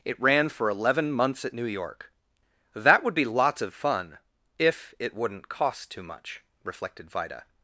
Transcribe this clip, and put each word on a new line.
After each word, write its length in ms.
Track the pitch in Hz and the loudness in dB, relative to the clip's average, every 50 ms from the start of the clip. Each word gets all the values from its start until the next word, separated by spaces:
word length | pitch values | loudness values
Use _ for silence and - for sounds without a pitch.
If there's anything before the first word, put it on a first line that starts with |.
| _ | _
It 160 | - 123 - | -6 -4 2
ran 300 | 123 131 139 147 151 156 | 4 4 4 4 2 0
for 200 | - - 117 107 | -2 -2 0 0
eleven 420 | 101 98 110 123 135 156 156 151 | 0 2 2 2 2 2 0 0
months 340 | 143 120 127 135 131 - - | 2 2 2 0 0 -4 -8
at 100 | 127 - | -8 -6
New 120 | 117 120 | -6 -6
York!" 460 | 117 101 95 87 76 - _ - - _ _ _ _ _ _ _ _ _ _ _ _ _ | -4 -4 -4 -6 -8 -10 _ -20 -20 _ _ _ _ _ _ _ _ _ _ _ _ _
"That 300 | 110 107 135 175 226 330 | 4 6 6 6 6 4
would 100 | 240 170 | -2 0
be 120 | 160 139 | 0 -2
lots 360 | 117 110 127 127 147 - - | 0 2 2 2 2 2 -2
of 120 | 113 95 - | -6 -6 -6
fun, 440 | - - 147 127 95 90 82 73 - _ _ _ _ _ _ _ | -4 -2 -2 -2 -2 -4 -8 -16 -20 _ _ _ _ _ _ _
if 360 | - 160 160 160 - - - - _ | 2 2 2 2 2 -16 -20 -10 _
it 140 | 117 107 - | -8 -8 -4
wouldn't 340 | 104 117 110 98 95 - | -4 -4 -4 -4 -8 -14
cost 440 | _ - - 151 135 - - - _ | _ -4 -2 -2 -2 -2 -4 -14 _
too 120 | - - 90 | -14 -14 -12
much," 400 | 82 82 - - - - - _ _ _ _ _ | -14 -14 -14 -16 -18 -18 -18 _ _ _ _ _
reflected 460 | 95 - - 98 92 _ - 87 82 | -12 -8 -8 -10 -10 _ -14 -20 -8
Vida. 360 | - 92 85 80 64 60 - _ _ _ | -6 -6 -6 -6 -10 -16 -16 _ _ _